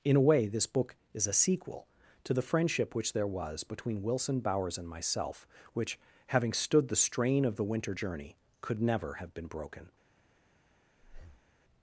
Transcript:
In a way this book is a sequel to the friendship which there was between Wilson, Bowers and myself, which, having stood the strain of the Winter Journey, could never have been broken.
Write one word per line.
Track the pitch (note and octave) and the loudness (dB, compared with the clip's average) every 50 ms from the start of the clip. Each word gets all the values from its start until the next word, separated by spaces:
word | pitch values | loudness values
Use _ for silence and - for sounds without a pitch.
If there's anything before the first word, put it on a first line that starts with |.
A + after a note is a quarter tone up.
| _ | _
In | C#3+ C#3 | 6 6
a | C#3+ | 8
way | C3 D3 D#3 C#3 A2 | 8 8 6 6 4
this | G2+ G#2 A2+ - | 0 0 -2 -4
book | - - C3+ B2 - - _ _ _ - | 0 0 -2 -2 -2 -6 _ _ _ -4
is | A2 G#2 | -2 -2
a | G#2 G2+ | 2 2
sequel | - - F#3+ F#3 - - - - - - _ _ _ _ - _ _ _ | 2 4 4 2 0 -2 -10 -12 -12 -14 _ _ _ _ -20 _ _ _
to | - C3 | 0 0
the | B2+ | 0
friendship | B2 - - D#3+ E3+ D#3+ - - A2+ - - | 2 2 2 2 2 2 2 0 -2 0 -2
which | A#2 A2 - - | -2 -2 -2 -2
there | A2 G#2 | -2 -2
was | G2+ F#2+ F2+ E2+ D#2 D#2 D#2 - | -2 -2 -4 -6 -6 -8 -10 -8
between | _ G#2+ - - A#2+ A2 G2+ | _ -10 -6 -4 -4 -4 -2
Wilson, | G2 A2+ B2 B2+ - - C3+ B2+ | -2 -2 -2 -2 -2 -2 -2 0
Bowers | G#2 G#2 F#2+ G2 F#2+ F2 E2 F#2+ | 0 0 0 0 0 -2 -4 -6
and | F2 | -8
myself, | E2+ E2 E2 D#2+ - - A2+ D#2+ C#2+ - - - _ - - - - _ | -8 -8 -6 -4 -4 -2 -2 -4 -6 -8 -12 -20 _ -20 -20 -20 -8 _
which, | A#2 A2 - - _ _ - _ _ _ | -4 -4 -4 -6 _ _ -20 _ _ _
having | - - B2+ A#2 A2+ - | 2 2 2 2 2 -2
stood | - - - - D3+ C#3 | -4 -2 4 4 4 4
the | B2 G#2+ | 4 2
strain | - - - - - A#2+ B2 C3+ C#3+ C#3 | 2 2 0 0 -2 0 2 2 2 2
of | A#2+ G#2 | 0 0
the | - G#2 | -2 -2
Winter | G2+ A2+ A2+ - - | -2 -2 -2 -2 -4
Journey, | G2 - - F#2+ F2 D2 C#2+ D2+ - _ _ _ _ _ | -6 -4 -4 -4 -4 -6 -8 -12 -16 _ _ _ _ _
could | - - A#2+ G#2+ | -6 -6 -2 0
never | A2+ A#2 A#2 G#2 - D2 C#2+ | 2 2 2 0 -2 -6 -8
have | - F#2 E2+ _ | -10 -12 -10 _
been | E2 E2 | -12 -10
broken. | D#2+ - D#2 D2 C#2+ - - - F#2 _ _ _ _ _ _ _ _ _ _ _ _ _ _ _ _ _ _ _ _ _ _ - - - - - - - _ _ _ _ _ _ _ _ _ | -8 -8 -8 -8 -10 -12 -16 -18 -20 _ _ _ _ _ _ _ _ _ _ _ _ _ _ _ _ _ _ _ _ _ _ -20 -18 -18 -16 -16 -18 -20 _ _ _ _ _ _ _ _ _